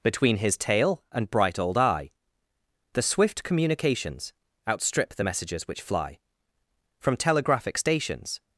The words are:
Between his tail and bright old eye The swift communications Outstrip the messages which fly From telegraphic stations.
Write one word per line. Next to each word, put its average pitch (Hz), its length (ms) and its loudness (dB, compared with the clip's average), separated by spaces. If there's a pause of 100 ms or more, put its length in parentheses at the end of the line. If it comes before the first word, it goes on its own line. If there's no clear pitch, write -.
Between 117 340 2
his 101 200 0
tail 139 540 0
and 117 200 -4
bright 98 280 2
old 92 180 0
eye 92 320 2 (840)
The 120 100 0
swift - 400 0
communications 156 880 -2 (340)
Outstrip - 460 0
the - 100 -4
messages 87 460 -4
which - 140 -8
fly 78 380 -4 (840)
From 131 160 0
telegraphic 147 600 0
stations. - 600 -2 (180)